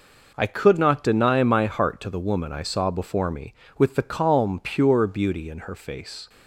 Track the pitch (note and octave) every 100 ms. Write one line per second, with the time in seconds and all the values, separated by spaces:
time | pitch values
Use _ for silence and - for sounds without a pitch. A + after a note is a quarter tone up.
0 | _ _ _ - G#2+ - G3+ F3 D#3 C#3+
1 | - A2 A#2+ C3 B2 A2+ G#2+ - F#2 -
2 | G2+ F#2 F#2 G2 D#2+ D2 - - F#2+ F2+
3 | - G2+ F2+ D2+ - _ - - C#3 -
4 | - - D#3+ D3 G#2+ F#2 - - C3+ B2
5 | G#2+ G2 G2+ E2 D#2 D#2+ - F#2 - C2+
6 | - - - -